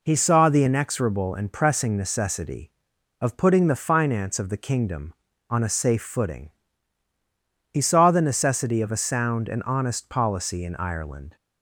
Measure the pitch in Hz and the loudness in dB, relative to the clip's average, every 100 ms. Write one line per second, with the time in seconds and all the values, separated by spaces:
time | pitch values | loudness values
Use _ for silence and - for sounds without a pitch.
0 | - 156 - 165 160 147 135 135 143 - | 0 0 4 6 6 6 4 2 -2 -2
1 | 120 101 92 95 101 - 151 143 120 101 | 0 0 -2 -4 -6 0 0 2 -2 -2
2 | 92 - 101 - 73 60 - _ _ _ | -2 -4 -4 -4 -8 -10 -14 _ _ _
3 | _ _ 120 - 185 185 175 127 - 160 | _ _ -6 2 4 4 4 0 2 2
4 | 151 110 95 - 95 101 - 131 110 80 | 2 0 -4 -6 -6 -6 -2 -2 -2 -4
5 | 76 - _ _ _ 117 110 - 131 117 | -10 -16 _ _ _ -2 0 0 0 0
6 | - - 98 65 76 _ _ _ _ _ | -2 -4 -4 -6 -14 _ _ _ _ _
7 | _ _ _ _ _ _ _ 147 135 170 | _ _ _ _ _ _ _ -4 2 6
8 | 175 175 156 123 143 123 120 113 107 110 | 6 6 2 2 0 0 -2 -2 0 -4
9 | - 123 120 117 110 113 - 131 127 117 | -2 -2 0 -2 -2 -4 -4 -2 -2 -6
10 | _ 131 113 95 - 90 87 87 90 82 | _ -2 0 -2 -6 -6 -6 -4 -4 -4
11 | 73 69 73 _ _ _ | -8 -12 -16 _ _ _